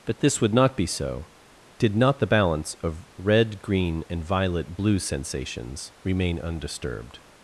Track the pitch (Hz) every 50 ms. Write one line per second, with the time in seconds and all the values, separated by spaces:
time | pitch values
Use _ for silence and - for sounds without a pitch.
0 | _ - 117 - - 143 - - 120 104 107 127 131 131 - - 90 - - -
1 | 71 67 62 64 82 - - - - - - - - - - - 123 107 98 110
2 | 127 135 139 - 113 95 113 107 101 85 80 76 78 - - - - 85 78 82
3 | - - - - 92 101 107 113 117 113 104 98 - - 101 92 92 85 80 80
4 | 76 - 87 85 80 80 98 92 95 92 87 85 73 71 85 - 98 107 104 92
5 | - - 82 69 67 - - 65 - - - - 58 60 69 - - - - -
6 | - 95 92 92 92 87 85 80 - 85 82 80 76 73 - - - 67 58 53
7 | 58 62 - - - - - -